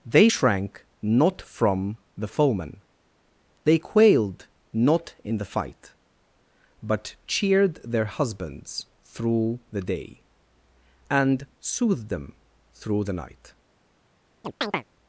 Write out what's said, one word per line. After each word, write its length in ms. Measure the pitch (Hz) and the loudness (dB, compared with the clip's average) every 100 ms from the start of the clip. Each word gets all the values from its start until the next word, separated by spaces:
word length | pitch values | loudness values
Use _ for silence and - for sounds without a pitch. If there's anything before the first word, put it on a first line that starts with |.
They 240 | 120 147 226 | 2 4 4
shrank 580 | - 127 95 101 - _ _ | 4 0 0 -4 -10 _ _
not 380 | 104 117 165 190 | 0 4 2 0
from 580 | - - 110 95 98 110 _ - | -20 0 0 0 -4 -8 _ -10
the 120 | 104 | -6
foeman, 540 | - 147 101 80 95 _ _ _ _ _ _ _ _ | 0 0 0 -6 -14 _ _ _ _ _ _ _ _
They 140 | - 160 | 0 0
quailed 680 | - 208 220 143 104 90 - _ _ | 2 4 6 6 0 -6 -20 _ _
not 440 | 113 123 165 - - | 0 2 2 -2 -14
in 140 | - 110 | -6 -6
the 80 | |
fight, 480 | 101 - 69 - - _ _ _ _ _ _ _ _ _ | -4 -6 -6 -12 -20 _ _ _ _ _ _ _ _ _
But 320 | 107 110 - - - | -6 -6 -6 -20 -8
cheered 540 | - 196 190 196 - | -2 2 4 2 -2
their 220 | 120 117 | -4 -2
husbands 840 | 110 - 131 104 82 69 - - - _ | -2 -2 -4 -4 -10 -12 -12 -14 -14 _
through 580 | _ - 117 113 110 120 _ | _ -6 -2 0 -2 -6 _
the 100 | 101 | -8
day, 420 | 92 87 64 - _ _ _ _ _ _ _ _ _ | -4 -6 -8 -20 _ _ _ _ _ _ _ _ _
And 360 | 139 135 131 135 _ | 0 2 0 -4 _
soothed 480 | - - 233 147 107 | -10 -2 0 0 -2
them 280 | 87 71 _ _ _ _ | -8 -8 _ _ _ _
through 320 | _ 110 104 | _ -4 -2
the 100 | 101 | -2
night. 400 | 92 69 - - _ _ _ _ _ _ _ _ _ - - 214 175 110 _ | -6 -10 -18 -20 _ _ _ _ _ _ _ _ _ -16 -8 -2 -2 -4 _